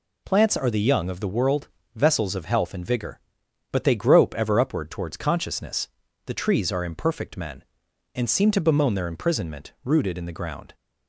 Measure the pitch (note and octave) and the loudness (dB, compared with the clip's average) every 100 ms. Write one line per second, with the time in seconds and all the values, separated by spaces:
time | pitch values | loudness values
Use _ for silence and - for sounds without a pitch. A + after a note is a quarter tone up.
0 | _ _ - G3 A3 - B2+ G#2+ G#2+ B2 | _ _ 0 4 4 2 0 2 2 2
1 | F2 F2+ G2 G#2+ C3 C#3+ - _ _ A2 | 0 -4 -2 0 0 0 -4 _ _ 0
2 | D3 - G2 F#2+ E2 A#2 F2+ F#2 F2 B2 | 2 2 -2 -4 0 0 0 -4 -2 -2
3 | D2+ - _ _ _ _ _ C3+ - A2 | -4 -12 _ _ _ _ _ 0 2 2
4 | A#2 E3+ A#2+ G2 G#2+ G#2+ C3 E2+ D#2 - | 6 6 6 0 2 2 2 -2 -6 -6
5 | E2+ - - E3+ - - E2 - - _ | -8 -4 -2 -2 -4 -8 -8 -8 -10 _
6 | _ _ - - - D#3+ F2+ F#2+ F2 E2 | _ _ -10 -4 0 2 0 -2 -4 -2
7 | E3 - - - D#2+ C2+ _ _ _ _ | -4 -2 -8 -8 -10 -10 _ _ _ _
8 | _ - A#2+ - G#3+ G3+ D#3+ D3 C#3 G2 | _ -4 -2 2 2 4 2 4 2 0
9 | F2 E2+ B2 A#2+ E2+ D2 - _ B2 D3+ | -2 -2 -2 -2 -4 -8 -14 _ -2 0
10 | G2+ E2+ E2+ E2+ E2+ C#2+ C#2+ - _ _ | 0 -4 -6 -6 -8 -8 -14 -20 _ _